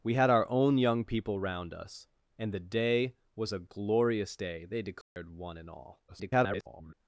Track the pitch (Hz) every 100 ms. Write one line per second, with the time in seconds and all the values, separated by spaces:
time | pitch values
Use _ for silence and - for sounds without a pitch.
0 | 113 123 131 120 - 127 139 135 123 117
1 | 110 113 107 98 95 90 87 82 - -
2 | - _ _ - 110 95 87 117 117 120
3 | 127 - _ - 107 98 87 101 101 110
4 | 120 110 98 - 92 82 87 113 101 87
5 | - 90 85 82 87 82 82 76 65 -
6 | _ - - 127 113 101 - - 80 -